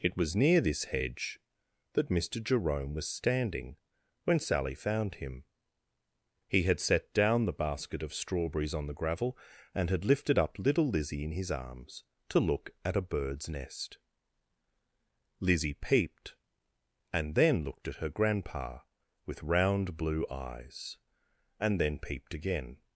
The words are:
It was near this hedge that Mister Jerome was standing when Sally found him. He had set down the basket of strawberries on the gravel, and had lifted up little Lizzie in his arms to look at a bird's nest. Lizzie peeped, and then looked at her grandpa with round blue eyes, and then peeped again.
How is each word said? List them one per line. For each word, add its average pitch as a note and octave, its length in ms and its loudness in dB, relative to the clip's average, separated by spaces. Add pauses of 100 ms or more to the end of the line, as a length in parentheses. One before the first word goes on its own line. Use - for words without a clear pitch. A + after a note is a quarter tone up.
It - 160 0
was E2 180 0
near D#3 260 6
this D#2 240 0
hedge - 540 -6 (540)
that C#3+ 160 0
Mister F2 300 0
Jerome D2+ 560 0
was D2+ 120 -4
standing F#2 720 -2 (460)
when C#3+ 160 4
Sally C2+ 340 0
found G#2 420 -2
him. C2 280 -8 (1040)
He F#2+ 160 2
had F2+ 160 4
set - 340 0
down A2+ 320 4
the F2+ 80 0
basket D2+ 480 -4
of D2+ 120 -6
strawberries D#2+ 600 -2
on D2 140 -4
the D2 80 -6
gravel, E2+ 420 -2 (380)
and F2 140 2
had F2+ 140 0
lifted G#2 360 4
up D#2 180 0
little D3 320 2
Lizzie D2+ 340 -2
in D#2 80 -4
his F2+ 200 -4
arms B1+ 520 -8 (260)
to F3+ 100 2
look D#2+ 320 0 (120)
at - 140 0
a G2 40 2
bird's C#2+ 460 -4
nest. - 520 -10 (1400)
Lizzie E2 360 2
peeped, - 600 0 (760)
and D#2 220 -2
then B2+ 280 4
looked - 240 -8
at C#2+ 80 -8
her D#2+ 140 -4
grandpa D2+ 680 -2 (460)
with - 180 -6
round F2+ 540 2
blue D#2 340 0
eyes, B1 680 -10 (640)
and G#2 200 2
then D2+ 200 2
peeped - 340 -8
again. D2+ 480 -4 (140)